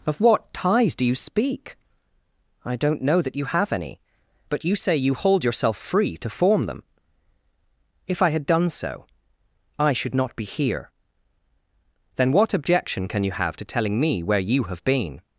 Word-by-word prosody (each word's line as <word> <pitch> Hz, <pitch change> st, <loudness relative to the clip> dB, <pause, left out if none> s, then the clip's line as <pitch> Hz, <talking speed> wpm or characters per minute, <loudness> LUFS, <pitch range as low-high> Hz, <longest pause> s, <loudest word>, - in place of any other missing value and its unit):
"Of 150 Hz, -1 st, -2 dB
what 225 Hz, 0 st, +4 dB
ties 195 Hz, -, +2 dB
do 125 Hz, -, 0 dB
you 120 Hz, -, +2 dB
speak?" 260 Hz, -, -1 dB, 0.9 s
"I 125 Hz, -, -3 dB
don't 150 Hz, +3 st, -1 dB
know 155 Hz, +7 st, +3 dB
that 130 Hz, -5 st, -6 dB
you 145 Hz, 0 st, -3 dB
have 170 Hz, +8 st, 0 dB
any; 85 Hz, -8 st, -5 dB, 0.5 s
but 150 Hz, +2 st, -4 dB
you 185 Hz, +4 st, +2 dB
say 180 Hz, -5 st, +2 dB
you 135 Hz, -1 st, +1 dB
hold 195 Hz, +7 st, +2 dB
yourself 115 Hz, -3 st, +1 dB
free 200 Hz, -, -1 dB
to 120 Hz, -, -7 dB
form 185 Hz, -, +3 dB
them." -, -, -8 dB, 1.2 s
"If 185 Hz, -1 st, -3 dB
I 180 Hz, -3 st, +5 dB
had 155 Hz, -2 st, -2 dB
done 170 Hz, +3 st, +3 dB
so, 160 Hz, -, -1 dB, 0.7 s
I 150 Hz, -1 st, +3 dB
should 130 Hz, -, -2 dB
not 130 Hz, -2 st, -1 dB
be 110 Hz, -, -6 dB
here." 130 Hz, +3 st, -3 dB, 1.2 s
"Then 130 Hz, 0 st, +2 dB
what 210 Hz, +8 st, +4 dB
objection 175 Hz, -, 0 dB
can 100 Hz, +1 st, -2 dB
you 100 Hz, -, -1 dB
have 90 Hz, -3 st, -3 dB
to -, -, -9 dB
telling 110 Hz, 0 st, -1 dB
me 150 Hz, -, 0 dB
where 105 Hz, +3 st, +1 dB
you 120 Hz, +8 st, 0 dB
have 90 Hz, -4 st, -9 dB
been?" 115 Hz, -, -1 dB
135 Hz, 180 wpm, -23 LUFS, 115-175 Hz, 1.2 s, I